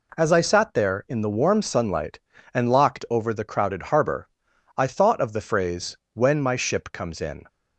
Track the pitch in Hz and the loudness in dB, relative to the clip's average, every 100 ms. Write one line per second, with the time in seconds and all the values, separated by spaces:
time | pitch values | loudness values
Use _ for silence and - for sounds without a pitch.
0 | _ - 160 170 165 208 220 120 101 95 | _ -2 2 4 4 2 2 0 0 0
1 | - 117 107 104 156 214 190 127 113 82 | -4 -4 -2 0 2 2 0 0 0 -2
2 | 78 - _ - _ 123 120 127 139 - | -4 -12 _ -20 _ -2 2 4 4 0
3 | - 117 110 107 107 - 101 92 - 151 | -4 -2 -2 -6 -6 -2 -2 -4 0 0
4 | 113 69 - _ _ _ _ - 131 - | 0 -4 -10 _ _ _ _ -4 -4 2
5 | 202 247 120 107 - 107 90 87 - - | 2 2 -2 -4 -2 -2 -2 -4 -10 -14
6 | _ 110 127 151 131 127 - 98 - - | _ 0 2 2 -2 -2 -4 -4 -6 -10
7 | 90 80 80 71 - _ _ | -10 -8 -8 -8 -18 _ _